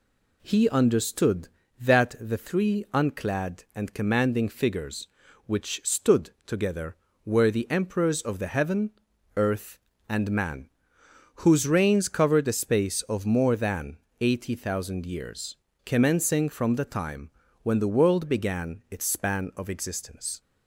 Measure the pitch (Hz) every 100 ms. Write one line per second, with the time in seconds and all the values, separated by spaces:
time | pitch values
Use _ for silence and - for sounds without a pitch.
0 | _ _ _ _ - 208 226 131 123 113
1 | - - 151 90 - _ _ _ 123 127
2 | 120 - 113 110 - 175 208 208 - 135
3 | 151 - 104 98 92 87 - - 101 -
4 | 104 117 127 117 110 - 131 95 73 -
5 | - _ _ _ - 107 - - - -
6 | - 147 80 _ - 113 98 82 80 -
7 | _ _ - 110 113 110 - 180 185 -
8 | 170 151 - 95 92 135 151 196 214 _
9 | _ _ _ - 104 110 - - _ _
10 | - 107 104 104 90 69 65 _ _ _
11 | _ - _ - 170 156 139 170 196 202
12 | 185 - 151 151 139 113 - 110 98 -
13 | - 107 101 117 131 113 107 92 73 78
14 | _ _ 120 123 - 117 104 95 92 92
15 | 85 85 60 - - - _ _ - 123
16 | 135 165 - 151 151 - 117 120 139 113
17 | 80 71 71 _ _ _ 117 110 104 110
18 | 170 180 156 120 101 92 82 85 _ 92
19 | - - 101 98 92 - 95 92 - -
20 | - - - - _ _